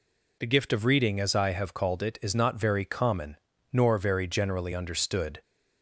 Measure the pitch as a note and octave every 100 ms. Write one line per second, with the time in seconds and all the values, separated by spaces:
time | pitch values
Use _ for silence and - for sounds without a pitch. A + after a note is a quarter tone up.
0 | _ _ _ _ A#2+ C#3 - A2+ A2+ C#3
1 | A2+ G2 G2 G#2 G2 F#2 G2 - F#2+ F2+
2 | G#2 - G#2 A2+ A#2+ A2 A2 G2+ G2 -
3 | B2 F#2+ D2 D#2 _ _ _ B2 A#2+ G#2+
4 | G2+ F#2 F#2 G#2+ G2 F#2 F2+ F2+ F2 E2
5 | - G2 D#2 D2 _ _ _ _